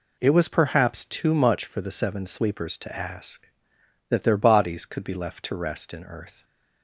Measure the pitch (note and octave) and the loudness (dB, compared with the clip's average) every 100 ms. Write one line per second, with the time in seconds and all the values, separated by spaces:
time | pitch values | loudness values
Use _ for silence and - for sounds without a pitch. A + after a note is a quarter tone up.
0 | _ _ B2+ E3 E3 - C#3+ D3 B2 - | _ _ 4 4 4 2 2 4 2 0
1 | - - D#3+ D#3+ B2 F#2+ - - F#2+ - | -6 -2 0 4 2 2 -4 -6 -4 -2
2 | G#2 G2 F#2+ - A2 - E2 - - - | -2 -4 -4 -2 -2 -2 -6 -6 -8 -8
3 | F#2 F#2 - - _ _ _ _ _ _ | -10 -8 -12 -12 _ _ _ _ _ _
4 | _ A2 A#2+ G#2 A#2 A2 F#2 E2+ - - | _ 0 2 4 6 6 4 -4 -8 -8
5 | G2+ F2+ E2+ - - F2+ E2 D#2 - E2+ | -8 -6 -8 -8 -8 -6 -6 -6 -8 -10
6 | E2+ D#2+ E2 - _ _ _ _ | -14 -16 -16 -20 _ _ _ _